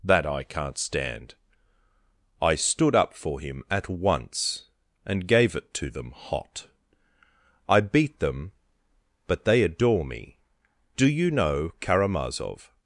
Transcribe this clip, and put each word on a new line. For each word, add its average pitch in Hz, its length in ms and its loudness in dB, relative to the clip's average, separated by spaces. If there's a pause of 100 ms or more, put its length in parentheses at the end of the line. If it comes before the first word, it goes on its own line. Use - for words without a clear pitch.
That 92 220 4
I 71 180 -4
can't 71 340 -6
stand. 64 580 -6 (1040)
I 82 140 2
stood 147 400 0
up 101 180 4
for 71 260 -8
him 67 300 -10
at 98 180 -2
once, 87 840 -2 (360)
and 98 220 -4
gave 113 280 4
it - 200 -8
to - 140 -6
them 60 220 -10
hot. - 560 -10 (1000)
I 104 120 6
beat 143 380 0
them, 71 320 -4 (760)
but - 180 -2
they 113 160 4
adore 95 440 2
me, 58 340 -14 (580)
do 135 100 6
you 160 240 2
know, 80 480 0
Karamazov?" 82 920 -2 (140)